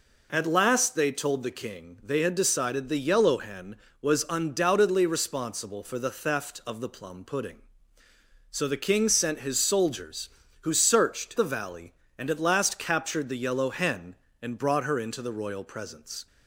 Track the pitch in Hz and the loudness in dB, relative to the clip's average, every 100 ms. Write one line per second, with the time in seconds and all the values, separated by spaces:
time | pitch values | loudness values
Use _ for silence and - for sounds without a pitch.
0 | _ _ _ 156 160 170 208 247 - - | _ _ _ -2 2 4 6 4 2 2
1 | 143 135 147 139 123 - 113 92 82 87 | 0 2 -2 0 -4 -6 -10 -10 -16 -18
2 | 101 147 170 180 185 151 123 135 131 151 | -2 2 2 2 2 2 0 -2 -2 -2
3 | 135 208 202 123 104 98 92 107 - _ | 2 6 6 4 -2 -12 -12 -16 -20 _
4 | 143 147 - 165 160 135 175 196 202 185 | 2 2 2 -2 -2 0 2 4 4 4
5 | 175 160 - 139 117 - 104 101 - 123 | 2 2 -2 -4 -6 -8 -8 -10 -8 -4
6 | 123 - 156 147 - - - 113 123 - | -4 -4 -2 -2 -4 -12 -10 -8 -10 -10
7 | 98 92 92 139 104 80 - _ _ _ | -16 -14 -8 -6 -6 -12 -20 _ _ _
8 | _ _ _ - _ - 143 139 - 208 | _ _ _ -20 _ -6 -4 -2 2 2
9 | 220 - 165 156 139 123 - 202 175 107 | 4 2 2 -2 -2 0 2 4 2 0
10 | 78 - - - _ - 156 151 - 233 | -10 -12 -12 -16 _ -8 -2 2 6 6
11 | 160 - - - 180 127 98 87 87 _ | 4 0 -4 0 0 -2 -6 -12 -16 _
12 | _ - 131 151 165 180 151 - - 165 | _ -8 -4 0 2 4 2 -2 0 0
13 | 165 160 135 127 127 127 131 - 175 101 | 0 -4 -2 -2 -2 0 0 0 0 -2
14 | 87 - _ _ 120 117 139 143 131 139 | -8 -18 _ _ -10 -2 2 2 0 -2
15 | 110 113 123 107 104 98 95 110 101 76 | -2 -6 -6 -4 -4 -6 -8 -10 -10 -14
16 | - - - _ | -14 -14 -14 _